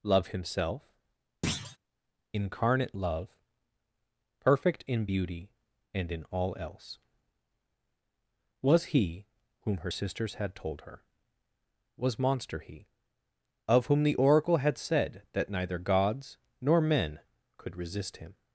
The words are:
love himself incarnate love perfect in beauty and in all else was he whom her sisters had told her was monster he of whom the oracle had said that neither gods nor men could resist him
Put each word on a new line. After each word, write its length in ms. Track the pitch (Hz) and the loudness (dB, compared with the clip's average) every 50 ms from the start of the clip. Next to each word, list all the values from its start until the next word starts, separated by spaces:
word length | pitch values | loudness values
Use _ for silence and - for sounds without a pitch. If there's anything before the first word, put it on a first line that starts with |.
| - | 2
love 240 | 104 98 95 90 | 4 2 2 2
himself 640 | - - 92 87 - - 98 87 80 107 143 _ _ _ _ _ _ _ _ _ _ _ _ - - - - - - - _ _ _ _ _ _ _ _ _ _ _ - | 0 -6 -8 -6 -4 -4 -2 -2 -2 -4 -8 _ _ _ _ _ _ _ _ _ _ _ _ -4 -4 -4 -4 -8 -14 -18 _ _ _ _ _ _ _ _ _ _ _ -4
incarnate 640 | 101 101 95 - - 113 117 127 131 131 - - | -4 -4 -4 -2 0 2 2 4 2 0 -2 -4
love 420 | 98 95 87 80 80 95 - _ _ _ _ _ _ _ _ _ _ _ _ _ _ _ _ _ _ _ _ _ _ | -4 -4 -2 -2 -4 -6 -10 _ _ _ _ _ _ _ _ _ _ _ _ _ _ _ _ _ _ _ _ _ _
perfect 440 | _ 131 139 135 - 180 165 - - | _ 4 4 6 4 0 0 0 -6
in 180 | - 123 113 107 | -4 -2 -2 0
beauty 480 | 95 95 95 90 85 87 82 92 - _ _ _ _ _ _ _ _ - | 0 0 0 0 -2 -6 -10 -10 -16 _ _ _ _ _ _ _ _ -4
and 180 | 98 87 85 | -4 -4 -2
in 120 | 85 82 76 | -6 -8 -8
all 300 | _ - 92 90 95 - | _ -2 -2 -2 -2 -2
else 420 | - 90 87 92 - - - - _ _ _ _ _ _ _ _ _ _ _ _ _ _ _ _ _ _ _ _ _ _ _ _ _ _ _ _ _ _ _ _ _ | -6 -8 -10 -10 -14 -20 -20 -20 _ _ _ _ _ _ _ _ _ _ _ _ _ _ _ _ _ _ _ _ _ _ _ _ _ _ _ _ _ _ _ _ _
was 240 | - 135 156 170 - | 4 4 4 4 4
he 400 | - - 135 101 85 82 92 - _ _ _ _ _ _ _ | 4 2 2 2 2 -2 -10 -16 _ _ _ _ _ _ _
whom 160 | _ 110 101 | _ -2 -2
her 140 | 85 - 92 | -2 -2 -6
sisters 460 | - - 101 98 - - 113 104 - | -4 -4 -6 -6 -4 -4 -6 -6 -4
had 200 | - 104 98 - | -6 -6 -6 -6
told 280 | - - 80 73 71 | -6 -6 -6 -6 -6
her 200 | - - - - _ _ _ _ _ _ _ _ _ _ _ _ _ _ _ _ _ _ _ | -12 -18 -18 -20 _ _ _ _ _ _ _ _ _ _ _ _ _ _ _ _ _ _ _
was 220 | - 120 127 117 - | -4 -4 -4 -2 0
monster 420 | 131 131 135 127 - - - 78 | 0 0 0 -2 -4 -8 -10 -10
he 260 | - - 80 78 - _ _ _ _ _ _ _ _ _ _ _ _ _ _ _ _ - | -10 -12 -18 -18 -18 _ _ _ _ _ _ _ _ _ _ _ _ _ _ _ _ 4
of 180 | 117 127 120 | 4 4 4
whom 160 | - 143 147 | 4 2 4
the 120 | 147 147 - | 4 2 4
oracle 420 | - 135 139 147 156 147 - 175 143 | 4 4 6 6 4 4 2 0 2
had 200 | 127 147 139 - | 2 0 -2 -2
said 440 | - - 165 147 95 78 - - - _ | -4 0 0 0 0 0 -6 -14 -20 _
that 180 | - 98 - - | -4 -4 -2 -2
neither 280 | 101 92 92 87 90 87 | -2 -4 -2 -2 -4 -6
gods 600 | 92 98 95 95 98 101 117 135 131 - - _ _ _ _ _ | 0 2 2 4 4 2 0 -4 -10 -16 -20 _ _ _ _ _
nor 200 | 127 135 165 170 | 2 2 4 4
men 400 | 156 156 156 131 87 76 78 - _ _ _ _ _ _ _ - | 4 2 2 0 0 -2 -6 -10 _ _ _ _ _ _ _ -12
could 180 | - - 85 | -10 -10 -6
resist 420 | 87 87 85 87 101 98 - - - | -6 -8 -6 -4 -6 -6 -6 -10 -14
him 180 | - 90 98 _ _ _ | -16 -16 -16 _ _ _